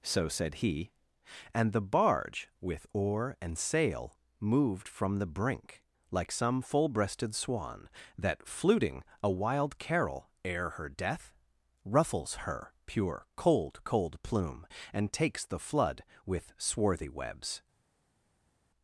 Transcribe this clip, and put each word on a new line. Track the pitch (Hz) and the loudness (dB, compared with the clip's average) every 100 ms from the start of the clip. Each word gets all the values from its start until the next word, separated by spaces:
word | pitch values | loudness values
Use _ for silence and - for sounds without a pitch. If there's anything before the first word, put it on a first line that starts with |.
So | - 98 80 | 0 2 2
said | - 82 | 0 -4
he, | 76 113 76 90 _ _ _ - - - | 0 0 0 -6 _ _ _ -20 -20 -6
and | 117 113 | 2 4
the | 107 | 2
barge | 98 151 214 85 - - - _ | 2 4 6 4 0 -10 -12 _
with | 92 78 - | -4 -4 -2
oar | 104 101 104 127 - | 0 0 0 -2 -4
and | 85 78 | -6 -4
sail | - 156 143 65 60 _ _ _ | 0 2 2 0 -8 _ _ _
Moved | 104 131 135 95 - | 2 4 4 0 -8
from | - 98 101 | -2 0 2
the | 95 | 0
brink, | 78 120 120 - - _ _ _ | 0 0 -2 -8 -20 _ _ _
like | 92 85 | -2 -2
some | - 120 131 | 0 2 0
full | - 143 156 | 2 2 2
breasted | 107 98 - 113 | 2 0 -2 -4
swan | - - 120 67 98 - - - - | -4 -2 -4 -4 -10 -16 -20 -18 -2
That, | 190 - - | -2 -2 -8
fluting | - 175 220 104 65 - - | 2 4 4 2 -2 -14 -2
a | 104 | 0
wild | 92 107 139 143 - | 2 0 0 0 -4
carol | - 170 101 69 - _ | -2 0 0 -4 -12 _
ere | 92 87 87 | -6 -2 -4
her | - 73 | -4 -10
death, | 69 90 156 - _ _ _ _ _ | -4 -4 -4 -10 _ _ _ _ _
Ruffles | - 127 160 90 67 - - | 2 4 4 -2 -4 -6 -4
her | 67 - _ - | -6 -8 _ -4
pure | 117 92 - - | 0 0 -2 -10
cold | - 180 135 78 - | 2 4 4 2 -8
cold | - 113 82 - | 0 0 0 -6
plume, | - 110 82 60 - - - | -2 0 0 -6 -16 -16 -6
and | 101 104 | -2 -2
takes | - 120 - | 0 -2 -2
the | - 87 | -8 -8
flood | - 147 92 67 - - | 0 2 2 0 -14 -16
With | - 90 - - | -4 -4 -4 -6
swarthy | - - 104 87 71 | -4 2 2 2 -4
webs. | 69 62 50 - - _ _ _ _ _ _ _ _ _ _ _ _ | -6 -8 -6 -8 -10 _ _ _ _ _ _ _ _ _ _ _ _